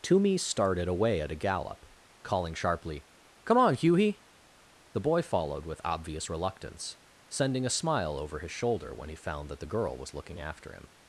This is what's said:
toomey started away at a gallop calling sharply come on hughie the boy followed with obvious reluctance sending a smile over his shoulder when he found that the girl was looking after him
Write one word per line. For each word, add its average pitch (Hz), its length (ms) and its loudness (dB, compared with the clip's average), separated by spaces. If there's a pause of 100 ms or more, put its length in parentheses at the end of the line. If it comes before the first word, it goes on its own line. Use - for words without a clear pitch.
toomey 196 360 4
started 95 500 2
away 90 340 2
at 73 100 -4
a 82 40 -4
gallop 82 500 -2 (380)
calling 87 300 0
sharply 82 520 -2 (400)
come 226 120 6
on 226 180 6
hughie 175 480 4 (680)
the - 60 -2
boy 156 220 2
followed 76 440 -2
with 78 180 -8
obvious 80 480 -4
reluctance - 680 -6 (320)
sending 131 360 0
a 120 40 0
smile 101 480 0
over 76 220 -6
his 82 120 -8
shoulder 113 420 -2
when 73 160 -10
he 76 60 -10
found 73 340 -8
that - 100 -10
the 78 60 -10
girl 78 340 -2
was 65 160 -12
looking 85 260 -10
after 78 340 -10
him - 180 -20 (180)